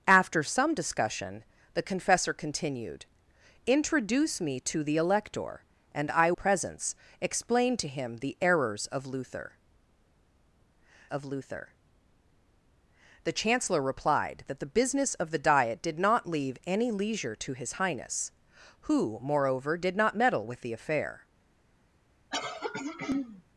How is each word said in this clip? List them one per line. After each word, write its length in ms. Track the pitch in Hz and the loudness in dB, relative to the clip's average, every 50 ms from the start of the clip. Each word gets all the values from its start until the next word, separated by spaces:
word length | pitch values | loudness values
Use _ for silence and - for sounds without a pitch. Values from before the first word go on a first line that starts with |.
| _ | _
After 340 | - 190 185 180 - - 165 | 8 8 8 8 6 0 0
some 320 | 143 - - - 269 330 311 | 0 2 0 0 2 2 0
discussion, 720 | - 156 - - - 117 107 - - 98 92 98 107 - _ _ _ - _ _ | -2 -4 -4 0 0 0 0 -2 -4 -6 -8 -8 -12 -16 _ _ _ -20 _ _
the 80 | 170 165 | -6 -4
confessor 500 | - 190 185 - - 185 175 - 165 151 | -2 -6 -2 4 4 4 4 4 -2 -4
continued, 720 | - - 151 143 - - 151 139 120 110 87 71 67 - _ _ _ _ _ _ _ - - _ _ _ | -4 -6 -6 -6 -4 -4 -4 -4 -6 -8 -10 -10 -12 -16 _ _ _ _ _ _ _ -20 -20 _ _ _
"Introduce 760 | - 254 302 302 - 330 294 220 180 226 277 311 302 - - | 2 4 4 4 2 0 0 2 2 2 2 2 0 0 -2
me 180 | 185 147 131 - | -2 -2 -2 -4
to 220 | _ - - 160 151 | _ -2 -2 -2 0
the 140 | 147 151 | 2 2
Elector, 680 | 160 160 175 196 214 208 - - 113 87 57 52 - _ _ _ _ _ _ | 2 4 4 2 2 0 -2 -8 -6 -6 -6 -10 -14 _ _ _ _ _ _
and 180 | - 143 147 143 | -6 -4 -4 0
I 220 | - 165 165 170 | 4 4 4 4
presence, 640 | 180 - - 196 202 180 - 95 78 - - - - _ - - - _ | 4 2 2 2 2 2 0 -6 -8 -8 -8 -8 -8 _ -20 -20 -8 _
explain 560 | - - - - - - 233 240 247 247 247 - | -4 -4 -4 -6 -2 2 2 2 4 2 0 -2
to 100 | - 147 | -4 -6
him 300 | 131 147 127 117 117 113 | -6 -6 -6 -6 -6 -6
the 200 | 135 135 - _ | -6 -6 -2 _
errors 460 | 190 180 180 160 131 110 104 104 - | 4 4 4 4 4 0 -2 -4 -8
of 180 | - - 139 135 | -6 -6 -6 -6
Luther 540 | 135 127 131 123 - - 87 - - - _ _ _ _ _ _ _ _ _ _ _ _ _ _ _ _ _ _ _ _ _ _ _ _ _ _ _ - - - | -6 -6 -6 -8 -8 -10 -10 -10 -12 -16 _ _ _ _ _ _ _ _ _ _ _ _ _ _ _ _ _ _ _ _ _ _ _ _ _ _ _ -20 -20 -12
of 180 | _ 139 143 143 | _ -8 -8 -6
Luther." 520 | 135 139 135 127 - - 76 - - _ _ _ _ _ _ _ _ _ _ _ _ _ _ _ _ _ _ _ _ _ _ _ _ _ _ _ - - _ _ | -6 -8 -8 -8 -8 -10 -10 -10 -14 _ _ _ _ _ _ _ _ _ _ _ _ _ _ _ _ _ _ _ _ _ _ _ _ _ _ _ -20 -20 _ _
The 80 | 165 | -4
chancellor 500 | 160 - - 214 240 254 - - 185 151 | -4 0 2 2 2 2 2 2 2 2
replied, 600 | 135 135 131 - - 160 147 123 95 76 65 73 - | 2 0 -2 0 2 2 2 2 2 -2 -6 -12 -10
"That 100 | - 135 | -10 -8
the 180 | - 160 139 _ | -8 -8 0 _
business 380 | 220 262 247 277 277 277 - - | 2 2 2 2 0 0 0 0
of 140 | - 185 156 | -4 -4 -2
the 80 | 160 | -2
Diet 460 | 151 139 160 147 139 127 117 113 - - | 0 4 6 6 6 4 2 -2 -4 -4
did 160 | 165 156 156 | -6 -2 0
not 260 | 185 208 226 - - | 2 2 2 2 0
leave 320 | 175 165 151 139 131 123 - - | -2 -2 -2 -2 -2 -6 -6 -4
any 240 | 170 185 214 240 254 | -2 0 0 0 0
leisure 460 | 214 190 202 214 226 196 - 120 107 | 0 -2 -2 -2 -2 -4 -4 -6 -6
to 180 | _ - - 131 | _ -8 -8 -8
his 200 | 123 120 - - | -8 -8 -10 -4
Highness, 580 | - 190 185 151 113 69 - - - - - _ _ _ _ _ - - - - _ | -2 -2 -2 -2 -4 -8 -8 -6 -6 -6 -8 _ _ _ _ _ -20 -20 -20 -20 _
who, 380 | - - 302 277 185 113 107 - | -2 0 2 2 2 0 -2 -6
moreover, 560 | 123 139 147 147 139 135 131 127 131 147 160 | -4 0 2 2 4 2 2 0 -2 -4 -4
did 180 | 175 170 185 180 | 0 -2 -2 2
not 220 | 202 214 214 - | 2 2 2 2
meddle 300 | 202 247 254 190 123 101 | 4 4 4 4 2 -2
with 140 | 113 123 - | -4 -10 -8
the 120 | - 120 113 | -6 -6 -6
affair." 540 | - - - 156 143 104 64 53 - - _ _ _ _ _ _ _ _ _ _ _ _ _ _ _ _ _ _ _ _ _ - 381 392 - - - - 466 - - 277 294 339 330 - 302 269 277 262 233 208 185 _ _ _ | -6 -2 -2 0 0 0 -2 -8 -12 -20 _ _ _ _ _ _ _ _ _ _ _ _ _ _ _ _ _ _ _ _ _ -8 -6 -6 -8 -10 -8 -8 -8 -8 -6 -8 -8 -8 -8 -6 -2 -2 -2 -4 -6 -12 -20 _ _ _